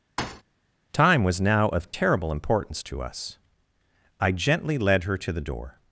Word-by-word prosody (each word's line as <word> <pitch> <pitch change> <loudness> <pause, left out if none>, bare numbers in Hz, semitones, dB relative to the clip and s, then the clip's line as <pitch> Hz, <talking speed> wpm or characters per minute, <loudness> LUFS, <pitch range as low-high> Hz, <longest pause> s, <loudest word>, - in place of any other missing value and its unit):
Time - - +6
was 90 0 0
now 105 +2 +4
of 85 -2 -4
terrible 80 -1 0
importance 75 0 -2
to - - -10
us 60 - -9 0.8
I 95 -1 +3
gently 145 - 0
led 95 -3 +3
her 100 0 -2
to 95 - -5
the 85 - -6
door. - - -10
95 Hz, 150 wpm, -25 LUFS, 85-105 Hz, 0.8 s, Time